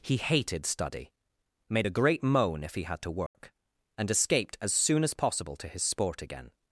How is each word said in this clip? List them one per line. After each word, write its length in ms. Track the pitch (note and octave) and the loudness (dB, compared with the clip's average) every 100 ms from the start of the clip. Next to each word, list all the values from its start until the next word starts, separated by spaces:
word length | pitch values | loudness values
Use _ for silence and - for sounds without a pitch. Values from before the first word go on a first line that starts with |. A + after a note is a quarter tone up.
He 160 | - C3 | 0 0
hated 480 | - D#3+ - E2 | 2 2 2 -4
study, 460 | - - D2 B1 B1+ _ _ _ _ _ _ | -4 -4 -4 -6 -14 _ _ _ _ _ _
made 180 | A2 G#2 | 2 2
a 40 | |
great 340 | F#2 C#3 E3 | 4 4 4
moan 400 | C3+ C3+ G2+ D#2 | 4 4 4 0
if 100 | D2+ | -4
he 100 | - | -6
had 180 | E2+ E2 | -6 -6
to 100 | F2 | -4
work, 400 | E2+ F2 _ - _ _ _ _ - | -4 -6 _ -20 _ _ _ _ -4
and 120 | G#2 | 0
escaped 480 | G#2+ - C#3+ G2+ - | 2 4 2 0 -4
as 100 | G2+ | -2
soon 300 | - - D#3 | 0 4 4
as 100 | D#3 | 2
possible 420 | - B2+ - D#2+ C#2+ | 0 -2 -2 -8 -8
to 100 | D#2+ | -10
his 160 | - | -6
sport 380 | - - F#2+ E2 | -4 0 -2 -2
again. 300 | D2 C2+ B1 _ _ | -10 -12 -12 _ _